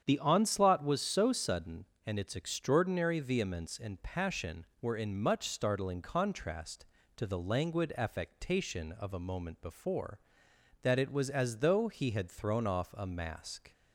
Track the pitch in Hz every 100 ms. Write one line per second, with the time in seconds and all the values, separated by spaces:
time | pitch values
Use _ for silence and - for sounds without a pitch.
0 | - 139 147 180 220 - 196 165 143 139
1 | - - 233 247 - 87 82 82 98 _
2 | - 104 95 - - - - 147 185 180
3 | 170 165 127 127 95 87 82 - 113 95
4 | - 175 190 - 87 85 - _ 120 113
5 | 107 98 123 220 - - 107 101 95 90
6 | - 170 202 180 - 80 80 - - _
7 | _ - 104 92 90 120 165 165 160 -
8 | 113 - 85 _ - 185 - 90 78 92
9 | 101 95 90 92 85 82 87 - 185 170
10 | - - _ _ _ _ _ - 127 127
11 | 135 143 135 139 123 110 147 196 226 -
12 | 135 104 87 - 104 113 110 90 87 -
13 | 95 87 82 80 - - - _ _